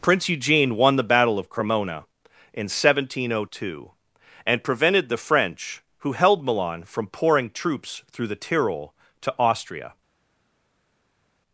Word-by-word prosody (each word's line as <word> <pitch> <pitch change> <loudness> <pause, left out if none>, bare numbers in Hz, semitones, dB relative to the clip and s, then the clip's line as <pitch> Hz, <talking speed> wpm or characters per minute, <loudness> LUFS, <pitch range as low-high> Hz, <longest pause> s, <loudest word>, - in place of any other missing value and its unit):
Prince 175 0 +3
Eugene 145 -5 +3
won 135 +4 +5
the 130 - +1
battle 120 -1 +4
of 95 - -6
Cremona 105 -8 -3 0.5
in 105 - -6
seventeen 130 +4 +1
oh 110 -2 -2
two, - - -11 0.5
and 120 0 +1
prevented 160 +4 +2
the 120 - -1
French, - - -1
who 140 -2 -5
held 185 +2 +4
Milan, 90 -9 -3
from 115 - -7
pouring 145 +2 +1
troops - - -6
through 120 - -6
the 105 - -6
Tyrol 75 0 -3 0.3
to - - -5
Austria. - - -2
120 Hz, 135 wpm, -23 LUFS, 105-145 Hz, 0.5 s, won